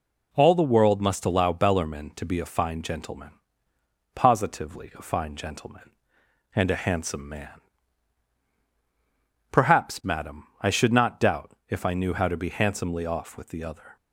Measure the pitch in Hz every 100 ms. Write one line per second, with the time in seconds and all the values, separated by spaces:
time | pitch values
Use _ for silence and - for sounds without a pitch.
0 | _ _ _ - 151 180 151 113 107 101
1 | 101 95 95 90 90 85 101 95 78 76
2 | 76 - 85 90 78 - 85 80 - 80
3 | - - - _ _ _ _ _ _ _
4 | _ - 127 113 98 - 76 - - -
5 | - 92 78 73 90 80 - - - _
6 | _ _ _ _ _ - 92 87 - 85
7 | - 73 71 73 71 - _ _ _ _
8 | _ _ _ _ _ _ _ _ _ _
9 | _ _ _ _ _ 151 131 160 - -
10 | 92 80 71 73 - _ 101 - 120 123
11 | 117 - 107 76 - _ _ 92 92 90
12 | 90 87 90 85 87 - 104 95 87 85
13 | 82 82 - - - 82 80 78 - -
14 | _